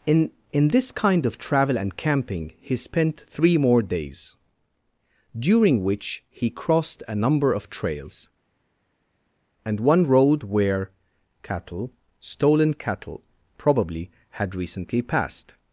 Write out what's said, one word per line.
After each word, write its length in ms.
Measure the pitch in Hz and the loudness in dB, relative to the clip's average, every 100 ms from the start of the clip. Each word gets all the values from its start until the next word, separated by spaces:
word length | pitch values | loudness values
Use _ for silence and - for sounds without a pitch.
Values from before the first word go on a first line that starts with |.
In 260 | - 160 156 _ _ | 2 2 2 _ _
in 180 | 147 147 | 0 2
this 220 | 240 254 | 2 0
kind 340 | - 202 185 | -2 0 2
of 120 | 127 - | 0 -4
travel 400 | - 139 139 120 | -2 0 0 -2
and 180 | 101 | -4
camping 580 | - 156 143 123 92 78 _ | -4 -2 -2 -2 -8 -8 _
he 160 | - | -6
spent 440 | 127 - 170 160 - | -4 -2 -2 -2 -4
three 380 | - - 170 165 | -14 0 2 4
more 240 | 131 120 | 4 2
days, 540 | 95 90 73 67 - - _ _ _ _ _ _ _ _ _ 113 | 2 -6 -6 -10 -14 -16 _ _ _ _ _ _ _ _ _ -4
during 460 | 131 226 208 120 | 2 4 4 4
which 400 | 95 104 - - _ | 0 -2 -6 -12 _
he 200 | - 117 | -4 -4
crossed 540 | - - 160 156 - - | -4 0 0 0 -8 -6
a 80 | |
number 380 | 104 113 151 135 | -2 0 2 2
of 160 | 104 - | 0 -6
trails, 580 | - 95 73 69 - - _ _ _ _ _ _ _ _ _ _ _ _ _ | -6 -6 -6 -10 -14 -16 _ _ _ _ _ _ _ _ _ _ _ _ _
and 160 | 110 104 | -6 0
one 260 | 120 175 156 | 2 4 6
road 360 | 131 139 151 | 6 4 2
where 480 | 101 104 101 95 95 _ _ _ _ _ | 0 0 2 0 -4 _ _ _ _ _
cattle 480 | - 90 - 90 120 _ _ _ | -8 -8 -6 -10 -10 _ _ _
stolen 520 | - - 147 151 156 | -16 0 2 4 2
cattle, 480 | 147 - 95 - 71 _ _ _ - | -2 -6 -6 -10 -16 _ _ _ -2
probably 520 | 147 135 82 82 90 _ _ | 0 2 0 -6 -10 _ _
had 240 | - 98 | -6 -6
recently 460 | 92 90 95 87 120 | -4 -6 -8 -4 -4
passed. 540 | 120 156 73 - - _ _ | -2 -4 -4 -8 -12 _ _